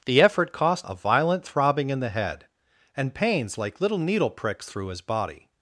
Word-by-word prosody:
The 130 +2 +7
effort 180 -4 +6
cost 170 +3 +1
a 95 - -10
violent 165 - +2
throbbing 145 0 +1
in 135 -1 -2
the 125 - -2
head 110 -3 -4 0.5
and 135 -2 -3
pains 195 - 0
like 105 +4 -6
little 205 +2 +1
needle 185 +6 +1
pricks 110 -3 -6
through 95 -2 -8
his 90 -1 -8
body. 110 +4 -5
140 Hz, 190 wpm, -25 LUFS, 110-175 Hz, 0.5 s, The